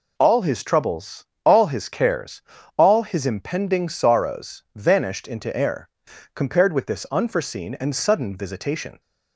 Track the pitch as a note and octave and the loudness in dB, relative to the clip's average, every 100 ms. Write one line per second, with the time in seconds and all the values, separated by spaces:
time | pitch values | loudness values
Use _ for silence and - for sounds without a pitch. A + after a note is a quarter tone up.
0 | _ _ C#3+ A#3+ F3+ A2+ - D#3+ B2 E2 | _ _ 4 4 0 -4 0 0 0 -6
1 | - - _ _ D3+ G#3 G3 B2+ - - | -10 -20 _ _ 6 6 4 -2 -8 0
2 | B2 C#2+ G1+ - _ - - - F3 A3 | 0 0 -8 -20 _ -20 -8 4 6 4
3 | G3+ E3 C3 G#2+ - F#3 G3+ F3+ F3 - | 0 -2 -2 -4 -4 -4 0 -2 -2 0
4 | A#2+ A#2 E2 G1+ - - _ G#2 A#2 F#3+ | 4 4 0 -6 -14 -20 _ -2 2 2
5 | G#2 G2 - A2+ A#2 - C3+ - - _ | 0 -8 -10 -8 -6 -2 -4 -4 -14 _
6 | _ - _ - C3+ F3+ F#3+ D3+ - G2 | _ -20 _ -6 0 2 2 2 -2 -8
7 | - D3+ A3+ F3 - G2 F2 A#2+ C#3 C3+ | -4 -4 -2 -4 -4 -8 -8 -6 -4 -2
8 | - G#3 A2 F#2+ F#2 F#2+ C#3 D#3 - - | 0 0 -2 -6 -8 -6 -6 -6 -10 -16
9 | _ _ _ | _ _ _